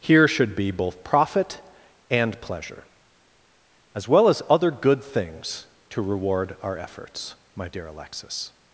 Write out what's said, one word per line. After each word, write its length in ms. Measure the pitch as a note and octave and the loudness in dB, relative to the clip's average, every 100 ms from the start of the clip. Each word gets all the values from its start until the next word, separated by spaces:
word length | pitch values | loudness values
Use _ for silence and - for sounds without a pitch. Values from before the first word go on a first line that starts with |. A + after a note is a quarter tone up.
"Here 260 | - D#3+ D3+ | 6 6 6
should 280 | - A#2 | 4 0
be 160 | F#2 G2 | 0 -2
both 320 | F2+ F#2 - | -2 -4 -4
profit 580 | - C#3+ - G3 F#3+ - - - _ _ _ | 0 2 2 0 -2 -8 -18 -20 _ _ _
and 320 | A#2+ A2+ - | 0 0 -4
pleasure 440 | - E2+ - - - _ _ _ _ _ _ _ _ _ _ | -10 -10 -10 -16 -20 _ _ _ _ _ _ _ _ _ _
as 140 | G#2+ A2 | -12 2
well 200 | E3 A3 | 4 6
as 140 | - - | 2 2
other 220 | D#3 F3 | 2 2
good 320 | C3 C3+ C3+ | 2 2 2
things 640 | - A#2 F2 D#2+ - - - _ _ | 0 -4 -4 -10 -12 -14 -16 _ _
to 100 | - | -6
reward 540 | G2 G2+ G2 F#2 F#2+ - | -4 -2 0 -2 -4 -6
our 140 | G2+ F2+ | -8 -8
efforts, 580 | - - - - - - _ | -10 -14 -16 -14 -14 -16 _
my 120 | - F2+ | -12 -10
dear 200 | F#2+ D#2+ | -10 -12
Alexis. 640 | D#2 D2 - - - - _ _ | -14 -14 -16 -12 -12 -12 _ _